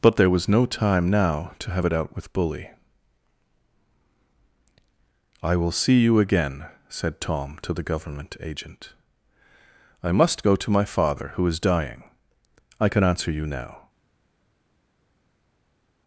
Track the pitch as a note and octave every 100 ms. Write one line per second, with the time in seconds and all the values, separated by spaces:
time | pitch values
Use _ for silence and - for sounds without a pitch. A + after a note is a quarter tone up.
0 | A#2 - F#2 F2+ - G#2 B2 - G#2 F#2
1 | F2 G#2 F2+ D2+ E2+ - - F2+ F2 E2
2 | D#2 - - F#2+ E2 D2 - _ _ _
3 | _ _ _ _ _ _ _ _ _ _
4 | _ _ _ _ _ _ _ _ _ _
5 | _ _ _ _ D#2+ F2 E2+ - - B2+
6 | A#2 A2 G2 F#2 D2 C#2 D#2 - _ -
7 | E2 - - D2+ C#2 D2+ - E2+ E2 D#2
8 | D2+ C#2+ D2 - E2 D2 D#2 - - _
9 | _ _ _ _ _ _ _ _ _ _
10 | F2 F#2 E3+ - G#2 G2 - G2+ G2+ -
11 | D#2 C#2+ C#2+ - F2 D#2+ F#2+ F2 C2+ A1+
12 | - _ _ _ _ _ _ _ G#2+ G#2+
13 | F#2 F2 - D2+ D2+ C2+ - - _ _
14 | _ _ _ _ _ _ _ _ _ _
15 | _ _ _ _ _ _ _ _ _ _